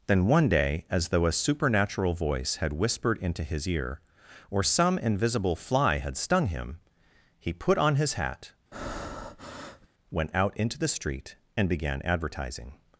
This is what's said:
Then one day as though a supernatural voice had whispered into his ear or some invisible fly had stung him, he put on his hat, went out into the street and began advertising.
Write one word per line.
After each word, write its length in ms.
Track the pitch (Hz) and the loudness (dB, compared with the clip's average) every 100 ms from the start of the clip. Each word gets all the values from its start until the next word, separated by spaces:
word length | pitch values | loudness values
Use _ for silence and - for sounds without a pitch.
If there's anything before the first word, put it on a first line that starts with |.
| - | 4
Then 200 | 98 95 | 4 6
one 220 | 156 143 | 6 6
day 360 | 78 71 76 - | 4 2 -2 -2
as 200 | 92 87 | -2 2
though 160 | 87 | 2
a 60 | 85 | 2
supernatural 800 | - - 147 143 107 101 - 92 | 2 0 0 2 2 0 0 0
voice 440 | 85 78 67 65 - | 0 0 0 -2 -2
had 160 | 78 | -2
whispered 440 | 73 113 - 120 110 | 0 -2 0 -2 -2
into 240 | 92 82 | -2 -4
his 240 | 78 78 90 | -4 -4 -2
ear 320 | 82 64 67 _ _ - - - | -2 -4 -10 _ _ -20 -20 -4
or 140 | 98 | 0
some 340 | 98 - 175 185 | 2 4 2 2
invisible 580 | 113 101 117 117 95 | 0 0 0 0 0
fly 440 | 80 - 131 135 73 | -2 0 2 2 0
had 180 | 69 67 | -2 -6
stung 300 | - 185 127 | 0 0 0
him, 320 | 69 60 82 _ _ _ _ _ _ | -4 -8 -12 _ _ _ _ _ _
he 140 | - | -6
put 240 | 85 - 180 | -2 2 4
on 180 | 151 | 4
his 180 | 143 151 | 2 0
hat, 380 | - 67 - - _ _ - - - - - - - - - - - - _ _ | -2 -4 -6 -18 _ _ -12 -8 -8 -10 -12 -14 -16 -16 -14 -16 -18 -20 _ _
went 200 | 85 78 | -2 0
out 200 | 87 98 - | 2 0 2
into 200 | 113 147 | -2 0
the 120 | 160 | -4
street 480 | - - 67 - - _ - | -2 -4 -4 -10 -20 _ 0
and 120 | 95 | 2
began 320 | 85 73 69 | 2 0 -2
advertising. 680 | - 87 80 - 65 58 60 - _ | 0 0 -2 -6 -8 -8 -14 -18 _